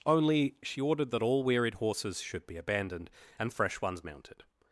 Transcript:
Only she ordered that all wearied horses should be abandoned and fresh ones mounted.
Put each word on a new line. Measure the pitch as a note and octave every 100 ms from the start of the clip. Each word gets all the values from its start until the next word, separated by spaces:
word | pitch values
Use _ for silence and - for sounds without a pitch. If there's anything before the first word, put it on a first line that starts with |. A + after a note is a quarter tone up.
Only | - D#3+ D#3 D3+ C#3 -
she | - -
ordered | C#3 D3+ C3+
that | A#2
all | A2+ C3+
wearied | C3 B2 A#2
horses | - A2 G2+ G#2 F2
should | - F2+ -
be | E2+
abandoned | E2 G#2 G2 F2 F2 - - -
and | A2
fresh | - G2+ -
ones | G2 F2+
mounted. | E2 C#2+ - - - _ _